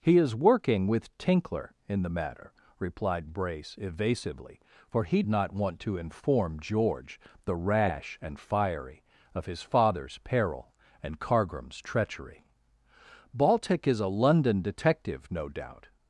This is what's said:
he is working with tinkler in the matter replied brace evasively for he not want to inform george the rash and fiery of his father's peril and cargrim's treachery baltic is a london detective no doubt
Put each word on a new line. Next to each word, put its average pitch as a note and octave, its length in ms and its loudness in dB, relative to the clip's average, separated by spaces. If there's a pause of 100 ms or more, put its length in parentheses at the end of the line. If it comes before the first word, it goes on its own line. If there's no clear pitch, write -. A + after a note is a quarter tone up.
he E3+ 140 8
is D3 180 4
working B2+ 520 4
with A2 320 0
tinkler E3+ 540 0 (140)
in G2+ 140 -2
the F2 80 -2
matter E2 440 -6 (260)
replied F2 540 -4
brace E2+ 440 -6
evasively F#2 800 -4 (300)
for A2+ 140 0
he F3+ 240 0
not G2+ 260 0
want G2 280 -2
to G2+ 160 -4
inform E2 640 -2
george F#2 580 -2 (260)
the F2+ 120 -2
rash F#2 640 0
and D2+ 180 -10
fiery E2 640 -4 (320)
of F#2 120 -6
his F2 160 -10
father's G#2+ 560 0
peril F#2 540 -4 (300)
and D2+ 160 -8
cargrim's E2+ 600 -2
treachery - 640 -6 (920)
baltic E3+ 520 2
is A#2 140 2
a G2+ 60 0
london A#2 560 4
detective G2 680 -2
no D#2 180 -4
doubt C2 400 -14 (200)